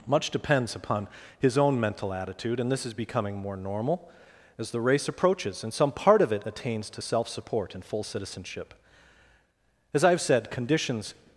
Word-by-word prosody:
Much 150 Hz, +3 st, +2 dB
depends 135 Hz, -8 st, +1 dB
upon 105 Hz, -1 st, -3 dB, 0.3 s
his 135 Hz, 0 st, +3 dB
own 140 Hz, -3 st, +5 dB
mental 105 Hz, -3 st, -2 dB
attitude, 95 Hz, +6 st, -4 dB
and 125 Hz, +1 st, 0 dB
this 135 Hz, -1 st, -1 dB
is 120 Hz, -, -7 dB
becoming 110 Hz, -3 st, -3 dB
more 100 Hz, 0 st, -7 dB
normal 110 Hz, -, -3 dB, 0.5 s
as 115 Hz, -, -7 dB
the 120 Hz, -, -3 dB
race 130 Hz, +3 st, +3 dB
approaches 155 Hz, -, 0 dB
and 110 Hz, 0 st, -6 dB
some 145 Hz, +2 st, +3 dB
part 205 Hz, +8 st, +7 dB
of -, -, +3 dB
it 105 Hz, -1 st, -2 dB
attains 110 Hz, 0 st, -5 dB
to 115 Hz, +2 st, -12 dB
self 115 Hz, -1 st, -1 dB
support -, -, -5 dB
and 95 Hz, -, -12 dB
full 105 Hz, 0 st, -5 dB
citizenship. -, -, -9 dB, 1.2 s
As 145 Hz, -, +3 dB
I 180 Hz, -, +9 dB
have 175 Hz, -, +3 dB
said, 110 Hz, -2 st, +3 dB
conditions 130 Hz, -4 st, -1 dB
120 Hz, 180 wpm, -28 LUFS, 105-140 Hz, 1.2 s, I